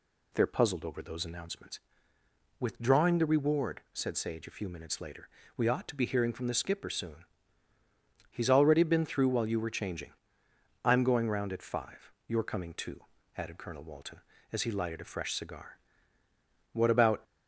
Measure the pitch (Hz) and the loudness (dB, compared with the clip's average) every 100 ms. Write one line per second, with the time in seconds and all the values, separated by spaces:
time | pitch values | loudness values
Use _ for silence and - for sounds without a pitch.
0 | _ _ _ - 98 - 117 87 82 80 | _ _ _ 0 0 4 2 2 -6 -8
1 | 82 82 85 85 85 - - - _ _ | -10 -8 -8 -10 -10 -14 -14 -18 _ _
2 | _ _ _ _ _ _ 117 - 117 135 | _ _ _ _ _ _ -6 -2 4 6
3 | 175 170 156 156 143 147 113 - _ - | 6 4 4 2 2 0 -2 -4 _ -8
4 | - 85 - 80 - - 98 85 80 - | -6 -4 -6 -8 -12 -8 -6 -6 -8 -8
5 | 80 71 - - - - 113 143 - 139 | -8 -12 -18 -20 -14 0 0 0 -6 -2
6 | 120 127 120 113 123 120 - 196 - - | 0 2 0 0 -2 -2 -2 -4 -4 -6
7 | 87 76 - _ _ _ _ _ _ _ | -8 -12 -20 _ _ _ _ _ _ _
8 | _ _ _ - 113 131 143 156 165 165 | _ _ _ -4 4 6 6 6 4 2
9 | 160 - 131 123 110 113 113 - 98 82 | 0 2 2 2 0 0 -2 -4 -4 -6
10 | 65 _ _ _ _ _ _ _ 123 123 | -10 _ _ _ _ _ _ _ 4 4
11 | 127 123 117 104 101 92 - 80 67 - | 4 2 0 -2 -4 -6 -6 -6 -6 -18
12 | - _ - 113 107 101 85 82 - - | -20 _ -4 -2 -2 -4 -6 -8 -10 -12
13 | - _ _ - 80 85 - 76 80 71 | -16 _ _ -10 -8 -8 -10 -10 -12 -12
14 | - 85 _ _ _ 110 117 101 87 80 | -14 -18 _ _ _ -6 -2 -2 -4 -6
15 | - 90 82 - 82 78 - - _ _ | -8 -6 -6 -6 -8 -12 -16 -20 _ _
16 | _ _ _ _ _ _ _ 113 117 117 | _ _ _ _ _ _ _ 2 4 6
17 | 117 107 _ _ | 6 4 _ _